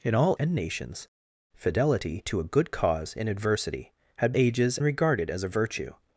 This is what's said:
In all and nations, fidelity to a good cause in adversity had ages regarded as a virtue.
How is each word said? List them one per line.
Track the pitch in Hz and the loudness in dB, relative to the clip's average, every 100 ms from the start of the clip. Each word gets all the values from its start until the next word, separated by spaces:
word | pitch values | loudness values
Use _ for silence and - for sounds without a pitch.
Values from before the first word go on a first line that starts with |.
In | 127 | 2
all | 113 170 | 2 2
and | - 151 | 2 0
nations, | 165 80 - 60 - - _ _ _ _ | 0 -4 -6 -10 -12 -16 _ _ _ _
fidelity | - 90 85 147 113 82 80 - | -4 0 2 2 2 -2 -6 -4
to | 95 | -4
a | 80 | 2
good | 143 170 | 0 0
cause | - 90 80 80 | 0 0 0 -4
in | - 110 | -4 -4
adversity | 98 107 107 - - - _ _ - | -2 0 0 -2 -6 -10 _ _ -2
had | 120 127 | 0 4
ages | 123 120 123 123 | 4 4 0 2
regarded | 147 139 160 117 82 | 0 2 2 2 0
as | 90 | -2
a | 92 | -2
virtue. | 107 110 - 65 - _ | 0 -2 -4 -10 -12 _